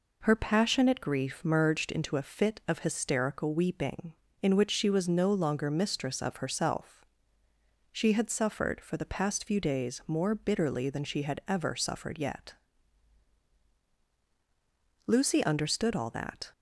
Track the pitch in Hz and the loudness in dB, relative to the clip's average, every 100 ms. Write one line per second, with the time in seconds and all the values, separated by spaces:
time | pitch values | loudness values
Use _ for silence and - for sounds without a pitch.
0 | _ _ - 220 - 214 226 - 254 254 | _ _ 2 2 4 2 4 4 4 4
1 | - 139 135 - 160 160 160 156 - 160 | 0 -2 -2 -4 0 4 4 2 -2 -4
2 | 156 143 - - 208 214 - 170 165 - | -2 -2 -4 0 0 0 -4 -2 -2 -4
3 | - 131 131 - 151 156 180 - 139 - | -2 0 0 -2 -2 2 0 0 -6 -6
4 | 165 - _ _ 196 190 208 - 208 196 | -14 -18 _ _ 4 4 4 2 2 2
5 | 175 175 190 208 156 147 147 156 208 - | 2 2 2 2 2 0 0 0 -2 -2
6 | 131 - - - 131 - 160 - - - | -6 -4 -6 -6 -6 -2 0 -2 -8 -20
7 | _ _ _ _ _ _ _ _ _ - | _ _ _ _ _ _ _ _ _ 0
8 | 220 214 220 - 220 - - - - 156 | 2 2 0 -2 -2 0 -4 -4 -8 -8
9 | 156 - 196 - - 202 156 135 123 127 | -6 -2 -2 -2 -2 -2 0 -2 -4 -8
10 | - 156 190 214 - 208 156 123 135 139 | -4 -2 0 0 -2 0 0 0 -4 -4
11 | 147 147 143 139 - 190 151 - - - | -4 -4 -4 -6 -2 -2 -2 -2 -4 -4
12 | - - 139 - - - _ _ _ _ | -8 -4 -6 -6 -14 -20 _ _ _ _
13 | _ _ _ _ _ _ _ _ _ _ | _ _ _ _ _ _ _ _ _ _
14 | _ _ _ _ _ _ _ _ _ _ | _ _ _ _ _ _ _ _ _ _
15 | - 233 285 311 190 151 151 - 226 185 | 2 2 4 2 2 0 0 0 0 -2
16 | 113 - - - - _ | -4 -6 -10 -10 -16 _